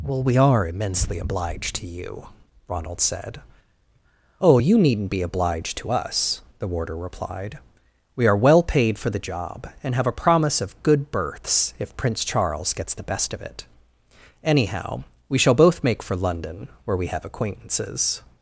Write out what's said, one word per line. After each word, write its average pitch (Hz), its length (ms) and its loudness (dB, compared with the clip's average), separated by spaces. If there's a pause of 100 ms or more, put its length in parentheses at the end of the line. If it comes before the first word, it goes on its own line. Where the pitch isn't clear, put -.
"Well, 131 200 -2
we 127 120 2
are 127 320 6
immensely 90 520 -2
obliged 87 560 -4
to - 120 -6
you," 87 420 -12 (380)
Ronald 87 320 -6
said. - 420 -4 (960)
"Oh, 156 180 8
you 156 220 6
needn't 110 320 4
be 98 100 -2
obliged 85 580 -2
to - 140 -6
us," - 520 -4 (180)
the 104 80 -4
warder 82 280 -4
replied; 95 600 -10 (560)
"we 120 140 4
are 104 80 6
well 143 260 8
paid 113 340 2
for - 140 -4
the 101 80 -4
job, - 500 -8 (140)
and 131 140 -2
have 127 100 0
a 120 60 0
promise 156 500 2
of - 220 -8
good 147 260 2
berths - 680 -4
if - 160 -6
Prince - 280 -2
Charles 80 500 -2
gets - 200 -8
the - 80 -10
best - 320 -4
of - 80 -12
it. - 240 -14 (760)
Anyhow, 113 580 0 (260)
we 135 120 0
shall 127 160 4
both 170 260 6
make 117 220 0
for - 120 -2
London, 87 540 -6 (140)
where 101 120 -2
we 90 120 -2
have 80 180 -6
acquaintances. - 960 -6 (200)